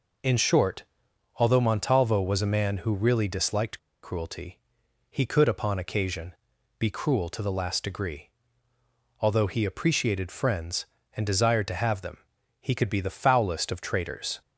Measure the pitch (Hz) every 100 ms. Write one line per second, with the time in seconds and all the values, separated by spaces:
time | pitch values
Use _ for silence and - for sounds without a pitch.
0 | _ _ 135 123 - 151 95 - - _
1 | _ _ _ - 117 127 120 107 - 131
2 | 120 104 92 98 101 107 104 101 113 98
3 | 113 120 104 92 - 104 113 - _ _
4 | - 90 82 - 90 - _ _ _ _
5 | _ - 127 - 151 104 107 98 - 107
6 | 95 87 87 - _ _ _ _ 110 -
7 | - 123 85 - 101 92 90 - 101 92
8 | 95 71 - _ _ _ _ _ _ _
9 | _ _ 110 107 104 117 101 - 165 151
10 | 123 95 92 - 135 92 82 - - _
11 | _ - 104 95 113 113 101 90 117 101
12 | 85 78 _ _ _ _ - 123 107 101
13 | 92 - 139 127 101 82 - 92 - 98
14 | 82 67 - - _